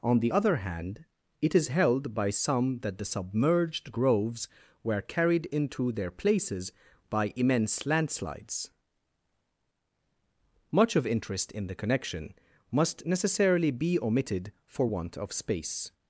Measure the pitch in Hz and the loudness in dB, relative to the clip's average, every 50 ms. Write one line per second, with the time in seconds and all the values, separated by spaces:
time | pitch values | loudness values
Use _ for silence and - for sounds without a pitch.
0 | - 113 123 117 113 120 139 202 202 214 175 104 92 92 85 85 82 92 107 - | 4 4 4 4 4 4 2 2 2 2 2 2 -2 -4 -6 -4 -6 -8 -10 -10
1 | - _ _ _ _ _ _ _ - 160 - 180 151 - 127 175 180 131 123 135 | -16 _ _ _ _ _ _ _ -2 4 4 2 2 2 0 2 4 4 2 2
2 | 143 120 107 113 104 101 104 - - - 139 123 127 131 131 120 - 107 92 95 | 0 -4 -2 0 0 0 0 -2 -2 0 2 2 2 0 0 -2 -4 -6 -4 -4
3 | 101 - - - 92 92 101 107 127 156 175 175 170 165 160 - _ 139 113 117 | -8 -4 -4 -6 -6 -2 0 2 4 4 4 4 2 0 -4 -10 _ -6 -2 0
4 | 127 135 120 101 104 117 117 117 - - _ - - - _ _ _ 113 107 101 | 4 4 4 4 2 0 -4 -6 -10 -12 _ -20 -20 -20 _ _ _ -2 -2 -2
5 | - - - 170 165 170 170 170 156 - - 151 147 131 - - 127 123 113 104 | -4 -4 -2 0 2 2 2 2 0 -2 -2 -2 -2 -2 -2 -2 -2 -2 0 -2
6 | 95 87 - - - 202 214 202 - - 104 92 92 - _ _ _ - - _ | -4 -4 -6 -2 0 2 2 2 0 -2 -6 -6 -6 -8 _ _ _ -20 -20 _
7 | _ _ - 107 107 101 - 127 123 131 131 120 110 107 - - - 139 151 160 | _ _ 0 0 0 0 0 2 2 4 4 4 2 0 -2 -4 -2 0 0 0
8 | 160 147 - - - 80 71 - - - - - - - _ _ _ _ _ _ | 0 -2 -4 -6 -6 -6 -8 -10 -12 -10 -10 -10 -10 -12 _ _ _ _ _ _
9 | _ _ _ _ _ _ _ _ _ _ _ _ _ _ _ _ _ _ _ _ | _ _ _ _ _ _ _ _ _ _ _ _ _ _ _ _ _ _ _ _
10 | _ _ _ _ _ _ _ _ _ _ _ _ _ _ - 175 226 233 - 170 | _ _ _ _ _ _ _ _ _ _ _ _ _ _ 4 4 4 4 4 0
11 | 123 110 117 110 - - 98 95 - - - 104 98 90 92 - - 104 131 135 | 2 2 0 0 0 -2 -4 -4 -6 -6 -6 -8 -6 -6 -6 -4 0 0 0 0
12 | - - - 82 78 - - - _ _ _ _ _ _ - 135 165 - - - | -2 -6 -8 -8 -8 -10 -14 -20 _ _ _ _ _ _ 2 2 2 2 -2 -6
13 | - 170 185 180 - 196 - - 202 190 180 175 170 151 123 120 160 175 180 - | -4 -2 -2 0 0 -2 2 2 4 4 4 4 2 0 0 0 0 0 0 0
14 | 113 113 110 131 135 - 104 92 90 104 _ _ _ _ - - 131 117 104 90 | 2 2 0 0 0 0 -4 -4 -4 -8 _ _ _ _ -2 0 0 0 0 -2
15 | 85 85 - - 101 - - - - - 107 85 76 - - - - - _ _ | -4 -6 -6 -8 -8 -6 -8 -8 -4 -4 -4 -4 -4 -8 -10 -10 -10 -12 _ _
16 | _ | _